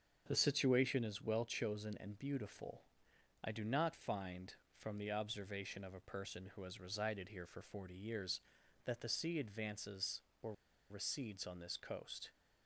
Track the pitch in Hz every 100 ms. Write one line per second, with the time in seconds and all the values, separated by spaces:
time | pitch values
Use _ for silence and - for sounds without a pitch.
0 | _ _ - 139 - - 131 127 131 135
1 | 113 101 - 110 117 - 113 104 107 107
2 | 98 104 139 139 101 - - - - _
3 | - - - _ - 110 107 135 165 -
4 | - 104 92 90 92 - _ - 107 104
5 | 104 104 107 107 98 101 95 104 95 92
6 | - 98 98 92 92 - 92 87 90 107
7 | 107 104 87 101 85 95 - 104 92 90
8 | 107 110 92 - - - - - - 120
9 | 120 - 160 165 113 104 107 104 - 98
10 | - - _ _ 113 104 _ _ _ 104
11 | - - 117 98 92 90 87 - - 98
12 | - - - _ _ _